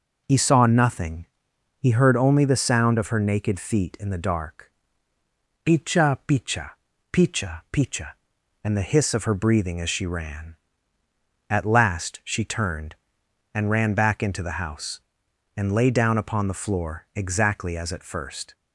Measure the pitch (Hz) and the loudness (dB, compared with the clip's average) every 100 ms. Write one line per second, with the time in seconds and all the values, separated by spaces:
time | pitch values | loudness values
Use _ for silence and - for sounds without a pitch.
0 | _ _ - 135 - 135 117 117 120 - | _ _ 0 2 6 6 6 6 4 0
1 | 82 82 85 _ _ _ _ _ 131 113 | -8 -8 -14 _ _ _ _ _ 0 4
2 | 135 120 131 143 139 127 - 117 117 113 | 4 4 4 4 4 2 2 2 4 2
3 | 104 110 104 104 - 95 - 110 87 - | 0 0 0 0 -2 -6 -2 -2 -2 -6
4 | 101 92 92 85 78 - - _ _ _ | -8 -4 -4 -4 -6 -14 -20 _ _ _
5 | _ _ _ _ _ _ - 165 - 180 | _ _ _ _ _ _ 0 0 2 2
6 | 151 135 - 139 - - 67 - _ _ | 2 0 0 0 0 -10 -10 -18 _ _
7 | _ - 170 - 95 80 _ - 131 - | _ 2 2 0 -8 -12 _ -4 -2 -6
8 | 73 - _ _ _ _ 104 104 95 151 | -12 -18 _ _ _ _ -4 -2 0 0
9 | - 113 110 98 110 113 90 85 85 - | 0 -2 -2 0 2 2 0 -4 -6 -4
10 | 90 85 78 76 80 80 _ _ _ _ | -4 -6 -8 -12 -16 -20 _ _ _ _
11 | _ _ _ _ _ 104 98 117 110 85 | _ _ _ _ _ -2 2 4 4 0
12 | - - - - 110 - 101 78 78 - | -10 -14 -8 -6 -4 -4 -4 -6 -10 -16
13 | _ _ _ _ _ 107 104 110 110 101 | _ _ _ _ _ -4 0 2 2 2
14 | 107 104 104 95 85 82 82 78 - - | 0 0 -4 -4 -8 -6 -8 -10 -12 -12
15 | _ _ _ _ _ - 101 101 127 120 | _ _ _ _ _ -4 -2 2 2 2
16 | 113 110 - 107 98 92 - 95 82 82 | 2 0 -2 -4 -4 -4 -4 -4 -4 -10
17 | _ - 92 90 104 101 90 85 85 90 | _ -8 -4 0 0 0 -8 -8 -8 -10
18 | - 90 67 - - _ _ | -10 -10 -10 -14 -16 _ _